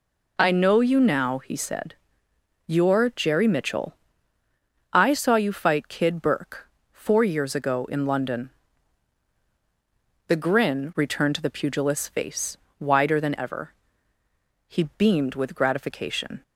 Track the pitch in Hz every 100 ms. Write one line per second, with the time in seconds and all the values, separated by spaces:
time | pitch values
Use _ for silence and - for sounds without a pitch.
0 | _ _ _ - 185 185 185 214 247 269
1 | 247 143 127 131 - 143 - - 160 -
2 | _ _ _ _ _ _ - 160 180 196
3 | 247 - 160 156 226 147 - - - _
4 | _ _ _ _ _ _ _ _ _ 180
5 | 214 285 - 226 202 190 175 151 - -
6 | 170 170 151 - - - - _ _ _
7 | - 214 226 156 139 143 135 127 - 143
8 | 139 139 131 120 131 _ _ _ _ _
9 | _ _ _ _ _ _ _ _ _ _
10 | _ _ _ 165 160 214 202 135 143 165
11 | 147 - 147 147 - - 143 147 143 143
12 | - - - - - - _ _ 143 139
13 | 147 151 151 143 123 - - _ _ _
14 | _ _ _ _ _ _ _ - 151 _
15 | 214 165 131 135 131 - 135 135 - -
16 | - - - - _